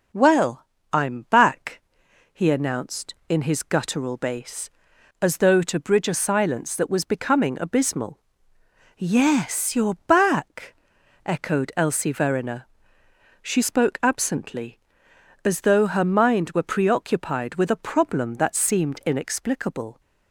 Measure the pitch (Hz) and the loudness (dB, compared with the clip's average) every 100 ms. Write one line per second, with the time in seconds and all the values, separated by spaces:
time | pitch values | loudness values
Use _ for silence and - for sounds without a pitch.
0 | _ 196 277 311 143 127 _ _ _ 151 | _ 2 4 6 2 -2 _ _ _ -2
1 | 139 123 - 233 226 - - - _ _ | 0 -6 4 6 6 4 -16 -18 _ _
2 | _ _ _ _ 170 139 139 127 - - | _ _ _ _ 2 2 0 -4 -6 -12
3 | - - _ 165 143 151 - 160 - 151 | -14 -20 _ -2 0 -4 0 -2 -2 -6
4 | 127 123 127 120 123 - - _ _ _ | -6 -4 -4 -6 -10 -14 -14 _ _ _
5 | _ _ 185 - 185 185 175 170 - 202 | _ _ -2 2 4 4 2 -4 0 0
6 | 202 170 - 202 196 120 - - 135 185 | 0 -4 0 0 0 -2 -6 -6 -2 -2
7 | - 208 - 285 160 127 170 254 262 - | -2 -6 0 0 0 -2 -2 -2 -2 -4
8 | 110 - _ _ _ _ _ _ _ _ | -8 -12 _ _ _ _ _ _ _ _
9 | 180 226 285 277 160 - - 247 214 190 | 0 2 4 2 -2 -6 -4 -2 -2 -4
10 | - 339 392 311 - - - _ _ _ | 2 4 4 0 -4 -20 -20 _ _ _
11 | _ _ - 165 - 147 131 - 156 - | _ _ -8 -6 -2 -2 -2 -2 -2 0
12 | 160 139 143 135 123 120 - _ _ _ | -4 -2 -2 -2 -4 -10 -14 _ _ _
13 | _ _ _ _ - 254 233 - 240 - | _ _ _ _ -2 -2 0 2 2 2
14 | 254 - - 143 - 123 117 _ _ _ | 0 0 -4 -4 -6 -10 -10 _ _ _
15 | _ _ _ _ 202 185 208 202 208 196 | _ _ _ _ -4 0 2 4 2 0
16 | 185 196 233 226 160 170 - - 190 135 | 0 2 2 2 0 -4 -4 -2 0 0
17 | - 196 - 131 120 - 180 220 - 302 | -2 -6 -4 -6 -6 -4 -2 -2 -2 -2
18 | 330 156 120 117 156 - - 202 151 139 | 0 -2 -4 -2 -2 0 0 0 0 -2
19 | - 135 - - 226 262 - - 113 - | -4 -4 -4 -6 -4 -4 -6 -8 -12 -14
20 | _ _ _ | _ _ _